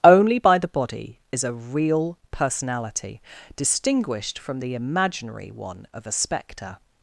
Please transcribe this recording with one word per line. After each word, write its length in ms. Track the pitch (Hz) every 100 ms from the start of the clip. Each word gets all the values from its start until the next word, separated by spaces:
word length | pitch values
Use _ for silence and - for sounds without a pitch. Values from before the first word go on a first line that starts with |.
Only 360 | 170 190 214 240
by 180 | 190 180
the 100 | 175
body, 500 | 147 123 110 110 117 _
is 120 | 127
a 100 | 127
real 640 | 120 117 143 156 156 165 170 _
personality 920 | - 135 - 131 123 110 - 101 107 - - - -
distinguished 840 | - - 269 269 190 107 - -
from 220 | - 131
the 140 | 127
imaginary 760 | 123 123 175 190 - 117 110 98
one 340 | 113 98 90 101
of 140 | 117 110
a 60 |
spectre. 640 | - - 165 - - 95 92 _ _